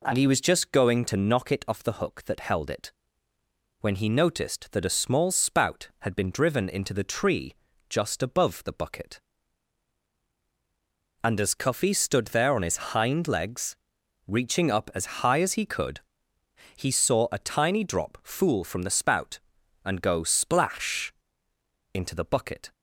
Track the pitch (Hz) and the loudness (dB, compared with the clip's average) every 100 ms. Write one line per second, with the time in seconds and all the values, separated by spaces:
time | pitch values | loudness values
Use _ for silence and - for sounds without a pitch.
0 | - 127 139 135 - 180 - 139 123 120 | 2 4 4 4 4 2 4 4 6 4
1 | 120 101 101 123 - 139 - 110 - 107 | 2 0 2 2 0 -4 -4 -4 -4 -4
2 | - - - - - 90 73 - - _ | -8 -8 -8 -6 -2 -2 -2 -8 -12 _
3 | _ _ _ _ _ _ _ _ 107 95 | _ _ _ _ _ _ _ _ -2 0
4 | 107 117 170 - - - - 104 90 - | 0 2 2 0 -6 -6 -4 -2 0 -2
5 | - 127 180 180 - 165 101 - - _ | 0 2 2 0 2 2 0 -2 -20 _
6 | 104 95 92 - 160 143 92 98 98 101 | -6 -2 -2 2 2 2 -2 -4 -4 -4
7 | 95 - 196 120 65 _ _ _ _ 113 | -4 -2 0 0 -4 _ _ _ _ -2
8 | 104 - 131 - 156 - - - 76 - | -2 -4 -2 2 0 0 -12 -8 -8 -8
9 | - - _ _ _ _ _ _ _ _ | -16 -18 _ _ _ _ _ _ _ _
10 | _ _ _ _ _ _ _ _ _ _ | _ _ _ _ _ _ _ _ _ _
11 | _ _ 117 107 101 - 131 120 190 196 | _ _ 0 2 0 0 -2 0 0 0
12 | - 131 107 117 131 127 85 - - 113 | 2 0 2 2 2 2 0 -4 -2 0
13 | 113 156 160 92 92 123 - - _ _ | 0 0 0 -2 -2 -6 -10 -10 _ _
14 | _ _ - 107 123 - 165 107 - 95 | _ _ -2 -2 0 0 2 2 -2 -8
15 | - - 123 143 185 - 214 - 67 71 | -8 0 2 2 2 -2 -4 -4 -4 -6
16 | _ _ _ _ _ _ - - 135 - | _ _ _ _ _ _ -20 -6 -2 0
17 | - 113 117 101 - - 156 208 202 90 | 2 4 2 -2 -4 0 2 0 0 -2
18 | 76 - - - 190 107 85 92 92 - | -4 -12 -16 0 2 2 -2 -4 -2 0
19 | - 101 - - _ _ _ _ 98 95 | 2 0 -2 -16 _ _ _ _ -6 -2
20 | 95 85 82 - - 175 143 - - - | 0 0 2 0 2 2 2 -2 -6 -6
21 | - _ _ _ _ _ _ _ _ 95 | -8 _ _ _ _ _ _ _ _ -6
22 | 87 82 85 135 - - - _ | -6 -6 -2 -4 -4 -14 -16 _